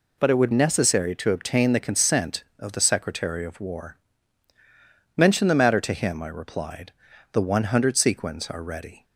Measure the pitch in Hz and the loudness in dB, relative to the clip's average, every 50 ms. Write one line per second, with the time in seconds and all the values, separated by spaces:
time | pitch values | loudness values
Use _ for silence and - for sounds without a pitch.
0 | _ _ _ _ - 135 135 127 127 120 117 120 143 156 - - 139 - - 101 | _ _ _ _ 2 2 4 4 4 2 4 2 2 2 2 2 2 2 2 2
1 | 87 87 90 - - 113 95 87 - - - 123 123 123 123 113 - - 101 - | 0 -2 -6 -2 0 0 0 0 -2 0 2 2 2 4 2 0 -2 -2 -2 0
2 | - - 160 127 87 80 - - - _ _ _ - 101 101 101 - - 104 95 | 0 2 0 0 -2 -4 -10 -12 -12 _ _ _ -14 -10 -4 0 2 2 2 0
3 | - - - - - 85 85 85 85 85 85 - 104 95 87 85 85 82 - _ | -2 -6 -6 -4 -6 -4 -4 -4 -6 -8 -8 -10 -10 -8 -8 -10 -12 -14 -18 _
4 | _ _ _ _ _ _ _ _ _ _ _ _ _ _ _ _ _ _ _ _ | _ _ _ _ _ _ _ _ _ _ _ _ _ _ _ _ _ _ _ _
5 | _ _ _ - 165 185 196 - 202 185 160 143 127 120 113 104 - - 95 - | _ _ _ 4 4 4 4 4 2 2 4 6 4 4 4 2 0 -2 -4 -2
6 | - 95 82 78 82 78 82 82 82 - - 85 78 76 80 - 95 - _ _ | -2 -4 -4 -6 -8 -10 -10 -12 -14 -8 -8 -8 -8 -8 -12 -16 -18 -20 _ _
7 | _ _ - - _ _ - 110 95 90 98 107 107 95 - 120 123 135 123 - | _ _ -20 -20 _ _ -2 -2 0 2 0 0 0 2 0 2 2 2 0 2
8 | - 127 98 - - 82 78 82 - - 85 82 82 82 82 82 80 80 82 _ | 0 0 0 -2 -6 -10 -8 -10 -10 -10 -10 -10 -8 -8 -10 -10 -12 -14 -20 _
9 | _ _ _ | _ _ _